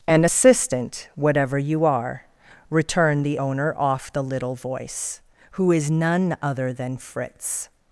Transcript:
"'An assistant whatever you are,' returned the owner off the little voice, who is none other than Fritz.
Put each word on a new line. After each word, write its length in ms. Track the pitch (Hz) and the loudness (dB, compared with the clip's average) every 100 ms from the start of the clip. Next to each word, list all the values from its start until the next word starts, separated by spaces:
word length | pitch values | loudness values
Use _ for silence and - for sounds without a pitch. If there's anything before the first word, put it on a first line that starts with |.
| - | 4
"'An 180 | 160 | 4
assistant 840 | 170 - 254 254 - 127 120 - - - | 4 6 6 6 0 -4 -6 -12 -16 -2
whatever 420 | 147 143 135 139 | 2 2 0 -2
you 260 | 143 156 | -2 2
are,' 380 | 160 131 123 131 _ _ - - _ | 2 2 -4 -10 _ _ -20 -20 _
returned 540 | 160 151 180 160 143 | -2 0 2 2 2
the 160 | 143 143 | 0 -2
owner 380 | 139 135 151 - | -4 -2 -2 0
off 340 | 139 131 - | 0 0 -4
the 120 | 143 | -6
little 320 | 135 131 127 | -4 -4 -6
voice, 640 | 127 127 131 127 - - - _ _ _ | -8 -8 -8 -10 -10 -10 -12 _ _ _
who 180 | - 185 | 0 2
is 200 | 170 147 | 2 2
none 440 | 160 165 175 185 156 | 0 2 2 0 -2
other 320 | 143 131 127 | -4 -2 -4
than 240 | 123 127 131 | -4 -8 -8
Fritz. 720 | - 123 123 _ - - - _ _ | -10 -10 -10 _ -10 -8 -10 _ _